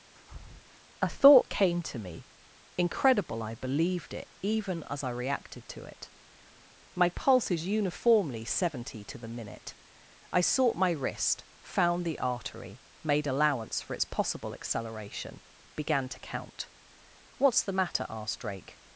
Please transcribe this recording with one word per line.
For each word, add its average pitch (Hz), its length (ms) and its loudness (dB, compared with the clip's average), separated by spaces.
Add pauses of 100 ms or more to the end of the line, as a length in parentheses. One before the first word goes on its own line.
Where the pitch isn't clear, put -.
(1000)
A 190 80 0
thought 277 420 8
came 175 340 2
to - 160 -6
me; 90 260 -8 (500)
incredible 175 680 2
I 110 100 -4
believed 147 640 0
it - 120 -8 (140)
even 202 480 -2
as 147 140 -6
I 127 80 -2
reacted 123 580 -6
to - 140 -10
it. - 260 -14 (840)
My 175 140 4
pulse 254 420 2
is 165 160 0
uniformly 190 800 2
seventy - 580 -4
to - 160 -12
the 117 80 -8
minute. 113 480 -10 (580)
I 180 80 4
sought 247 340 2
my 180 140 2
wrist, 135 560 -2 (160)
found 175 420 0
the 165 140 -2
artery, 110 600 -4 (240)
made 151 240 2
allowance 135 520 0
for - 140 -8
its - 120 -4
possible 113 500 -4
acceleration, - 880 -6 (340)
began 143 340 -2
to - 100 -10
count. - 480 -8 (680)
"What's 254 240 4
the 190 160 -2
matter?" - 320 -2
asked 107 300 -6
Drake. 98 400 -8 (160)